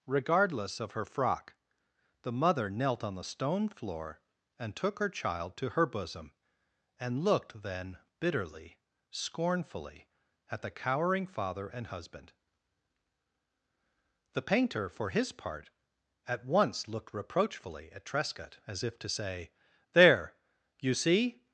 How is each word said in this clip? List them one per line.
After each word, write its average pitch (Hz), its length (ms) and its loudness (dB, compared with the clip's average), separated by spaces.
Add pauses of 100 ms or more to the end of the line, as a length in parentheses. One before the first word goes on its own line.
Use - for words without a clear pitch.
Regardless 139 720 2
of 107 140 -6
her 107 120 -2
frock, - 500 0 (680)
the 127 80 -2
mother 135 380 2
knelt 120 340 0
on 104 120 -4
the 90 80 -8
stone 185 460 -2
floor 80 520 -8 (360)
and 110 180 -6
took 202 240 -2
her 208 100 0
child 87 480 -4
to 131 120 -2
her 165 160 4
bosom, 92 480 -8 (680)
and 123 240 -2
looked, 160 400 2
then, 92 340 -6 (220)
bitterly, 85 580 -4 (320)
scornfully, - 1000 -4 (420)
at - 140 -6
the 104 100 -8
cowering 175 540 0
father 98 420 -4
and 120 200 -8
husband. 85 460 -12 (2000)
The 131 80 0
painter, 190 480 0
for 104 200 -4
his 240 220 0
part, 76 380 -10 (580)
at 120 180 -4
once 147 440 2
looked 110 240 -8
reproachfully 95 800 -4
at 98 140 -16
Trescott, - 520 -6 (100)
as 104 160 -6
if 117 160 -6
to 104 100 -8
say: 92 420 -6 (420)
"There! 143 420 8 (460)
You 131 120 2
see?" 214 480 2 (120)